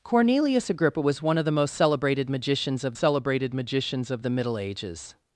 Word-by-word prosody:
Cornelius 245 Hz, +1 st, +3 dB
Agrippa 165 Hz, -5 st, +1 dB
was 145 Hz, -1 st, 0 dB
one 160 Hz, +1 st, +1 dB
of 160 Hz, -, +1 dB
the 155 Hz, -, +1 dB
most 145 Hz, -1 st, +1 dB
celebrated 140 Hz, -4 st, +2 dB
magicians 135 Hz, 0 st, -1 dB
of 130 Hz, -4 st, -4 dB
celebrated 135 Hz, -4 st, 0 dB
magicians 130 Hz, 0 st, -3 dB
of 125 Hz, -2 st, -6 dB
the 125 Hz, -, -2 dB
middle 120 Hz, -2 st, -2 dB
ages. 100 Hz, -3 st, -9 dB
140 Hz, 180 wpm, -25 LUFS, 125-155 Hz, -, Cornelius